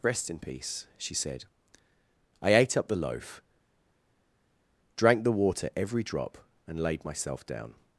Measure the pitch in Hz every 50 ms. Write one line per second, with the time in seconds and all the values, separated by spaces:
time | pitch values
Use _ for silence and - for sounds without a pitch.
0 | - 117 120 - - - 85 78 - - 65 65 - - - - - _ _ _
1 | - - - - - 76 65 64 - _ _ _ _ _ - _ _ _ _ _
2 | _ _ _ _ _ _ _ _ - 95 104 117 131 123 - 143 - - 107 90
3 | 78 67 60 60 - - - - _ _ _ _ _ _ _ _ _ _ _ _
4 | _ _ _ _ _ _ _ _ _ _ _ _ _ _ _ _ _ _ _ -
5 | 113 113 120 110 113 120 113 101 101 95 87 - - - _ - 98 98 120 117
6 | 107 - - 73 62 - - - - _ _ _ _ - 80 80 82 80 80 -
7 | - 78 73 - - 71 67 - - - 65 58 57 57 53 _ _ _ _